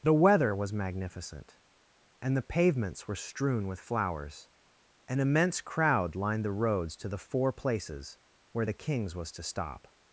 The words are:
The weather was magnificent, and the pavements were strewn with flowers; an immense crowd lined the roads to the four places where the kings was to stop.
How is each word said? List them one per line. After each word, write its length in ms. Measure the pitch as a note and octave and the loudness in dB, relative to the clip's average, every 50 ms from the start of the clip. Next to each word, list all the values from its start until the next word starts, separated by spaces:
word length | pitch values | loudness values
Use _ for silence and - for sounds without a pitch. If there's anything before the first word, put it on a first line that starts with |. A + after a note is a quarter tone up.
| - | 4
The 100 | D3+ D#3 | 6 6
weather 400 | D3+ E3+ G3 G#3 F#3 C#3+ G#2+ G2+ | 8 8 8 8 6 4 2 2
was 180 | G2 G2+ F#2+ G#2 | 0 -2 -2 -2
magnificent, 840 | G#2 G2 F#2 F#2 F#2+ F#2+ F2+ - F#2 - - E2 C#2 - - - _ _ _ _ _ _ _ _ _ _ _ _ _ - | -2 -2 -2 -2 -4 -6 -6 -6 -10 -12 -12 -14 -14 -16 -18 -20 _ _ _ _ _ _ _ _ _ _ _ _ _ -4
and 120 | C3 C3+ | -2 -2
the 60 | C3+ | -2
pavements 640 | - - - E3 F3 F3+ D3+ B2+ A2 F#2 - - - | -2 -2 0 2 4 4 4 2 -2 -2 -4 -8 -8
were 80 | - G#2 | -8 -6
strewn 520 | - - - - - C#3 C#3 B2+ A2+ G2 | -6 -8 -12 -6 -2 0 0 0 0 -2
with 120 | F#2+ F#2+ F#2 | -4 -6 -8
flowers; 720 | - - A#2+ A2+ G2+ F#2 E2+ D2+ D2 D2 - - - _ _ _ _ _ _ _ _ _ _ _ _ | -6 -2 0 0 0 0 -2 -4 -8 -10 -12 -16 -20 _ _ _ _ _ _ _ _ _ _ _ _
an 120 | - B2+ C3+ | -4 -2 0
immense 420 | C3+ C3+ C#3+ D#3 F3 F#3 E3+ - | 2 2 4 4 2 2 0 -4
crowd 540 | - - - - D#3+ D3+ C3+ G#2+ F2+ E2+ D2+ | -8 -4 0 2 4 4 4 4 2 0 -2
lined 280 | F#2 G2 G#2 A2 A2 G#2+ | -2 -2 0 0 0 0
the 80 | G#2 | -2
roads 440 | G2 G2+ A2+ A2+ G#2+ F#2+ E2+ D#2+ - | 0 0 0 2 2 0 -2 -4 -6
to 100 | - - | -8 -6
the 120 | G2+ G2 G2 | -6 -6 -6
four 340 | - _ - B2+ C3 C3 B2+ | -8 _ -2 0 0 0 -2
places 640 | - - C3+ A#2 G2+ - - D#2 C#2 C2+ - - _ _ _ _ _ _ _ | -2 -2 -2 -2 -2 -4 -6 -10 -10 -10 -14 -16 _ _ _ _ _ _ _
where 140 | - A#2 A2+ | -4 -2 -2
the 100 | G#2+ G2+ | -2 -2
kings 420 | - - - D3+ B2 G#2+ F2+ E2 | -4 -4 -2 -2 -2 -2 -4 -4
was 180 | F2 E2+ - - | -6 -8 -8 -10
to 100 | - E2 | -10 -12
stop. 500 | - - G2 F2 D2+ C2 - - - _ _ _ _ | -8 -6 -6 -6 -6 -8 -12 -16 -20 _ _ _ _